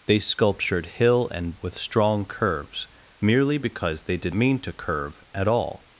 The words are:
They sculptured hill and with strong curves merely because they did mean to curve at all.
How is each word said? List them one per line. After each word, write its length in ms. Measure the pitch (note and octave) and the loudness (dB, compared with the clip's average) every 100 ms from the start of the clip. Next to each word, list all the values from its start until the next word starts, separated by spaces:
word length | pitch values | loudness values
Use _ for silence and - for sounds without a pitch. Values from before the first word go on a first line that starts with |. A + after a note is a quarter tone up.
They 140 | - G#2+ | 4 2
sculptured 640 | - - G#2+ F#2+ - F2+ E2+ | 2 2 2 2 -2 -2 -4
hill 420 | - A#2+ B2 A#2+ | 2 4 4 0
and 280 | F2 E2+ D#2+ | -4 -6 -6
with 160 | F2+ - | -10 -8
strong 480 | - A2+ G#2+ G#2+ G2 | -2 2 2 2 -4
curves 600 | - G#2+ D#2 D2 - - - - _ | -2 0 0 -6 -12 -14 -18 -20 _
merely 380 | G#2 B2 C#3 D3 | 2 4 2 0
because 460 | F2 - F2 D#2 | -4 -4 -4 -4
they 120 | - F2+ | -4 -4
did 180 | F2+ | -2
mean 240 | F#2 B2 C3 | 2 2 2
to 120 | - | -4
curve 520 | - - D2+ D2 - - | -8 -4 -4 -4 -10 -12
at 140 | G2 G2 | -2 0
all. 400 | A#2 D#2 - - | 0 -2 -8 -18